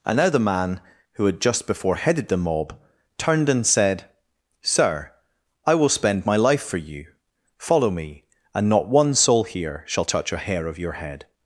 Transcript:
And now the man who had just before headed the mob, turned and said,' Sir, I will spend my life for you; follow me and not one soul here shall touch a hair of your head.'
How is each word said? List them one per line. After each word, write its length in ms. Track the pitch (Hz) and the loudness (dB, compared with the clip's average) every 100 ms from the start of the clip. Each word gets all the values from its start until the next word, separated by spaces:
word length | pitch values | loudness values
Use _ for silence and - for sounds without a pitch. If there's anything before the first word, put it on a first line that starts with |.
And 120 | - 113 | 0 2
now 120 | 180 | 2
the 100 | 139 | 2
man 420 | 107 92 92 92 - _ _ | 2 0 -2 -4 -12 _ _
who 120 | - | 0
had 160 | 101 95 | 0 2
just 260 | 123 117 - | 0 0 -4
before 300 | 104 95 87 | -2 0 0
headed 320 | 160 170 107 | 0 -2 -2
the 80 | 92 | -2
mob, 380 | 87 80 78 - _ _ _ - | -2 -2 -6 -10 _ _ _ -6
turned 300 | - 156 143 | 0 2 2
and 180 | 127 110 | 2 2
said,' 380 | - 101 95 - _ _ _ _ _ | 2 2 0 -8 _ _ _ _ _
Sir, 500 | - - 120 76 78 _ _ _ _ _ | -2 2 2 -2 -10 _ _ _ _ _
I 100 | - | 0
will 140 | 160 143 | 2 2
spend 360 | - 107 98 | 2 0 0
my 120 | 104 107 | 0 2
life 260 | 120 143 | 4 2
for 140 | - 92 | -2 -8
you; 300 | 78 73 73 _ _ _ _ _ | -8 -14 -16 _ _ _ _ _
follow 340 | - 165 117 | 0 2 2
me 320 | 87 78 71 _ _ _ | -2 -8 -14 _ _ _
and 120 | 104 104 | -2 2
not 200 | 107 80 | 2 4
one 260 | 139 147 | 2 4
soul 300 | 135 - 117 | 2 4 2
here 400 | 107 90 80 73 | 0 -6 -8 -8
shall 200 | - - | -6 -4
touch 280 | 85 85 - | -2 -2 -4
a 40 | 85 | -6
hair 280 | - 90 | -4 -4
of 140 | 80 80 | -4 -6
your 140 | 85 | -8
head.' 320 | 78 76 69 - _ | -8 -12 -14 -18 _